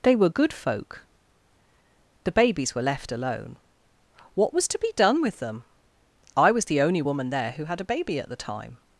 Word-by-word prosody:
They 255 Hz, 0 st, +7 dB
were 195 Hz, -6 st, +5 dB
good 285 Hz, -, +2 dB
folk. -, -, -6 dB, 1.2 s
The -, -, 0 dB
babies 225 Hz, -, +3 dB
were 120 Hz, -, -3 dB
left 140 Hz, -1 st, -3 dB
alone. 120 Hz, -2 st, -6 dB, 0.8 s
What 210 Hz, +8 st, +2 dB
was 360 Hz, +1 st, +2 dB
to 425 Hz, -, -2 dB
be 455 Hz, 0 st, -2 dB
done 320 Hz, -, +5 dB
with 235 Hz, -, -1 dB
them? 115 Hz, -1 st, -8 dB, 0.7 s
I -, -, +8 dB
was 225 Hz, -2 st, +1 dB
the 150 Hz, -3 st, +1 dB
only 160 Hz, +2 st, +3 dB
woman 140 Hz, -3 st, -2 dB
there 130 Hz, -4 st, -2 dB
who 155 Hz, -, -7 dB
had 175 Hz, +4 st, -6 dB
a -, -, -5 dB
baby 240 Hz, -, -3 dB
at -, -, -7 dB
the -, -, -10 dB
time. -, -, -10 dB
165 Hz, 195 wpm, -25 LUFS, -, 1.2 s, I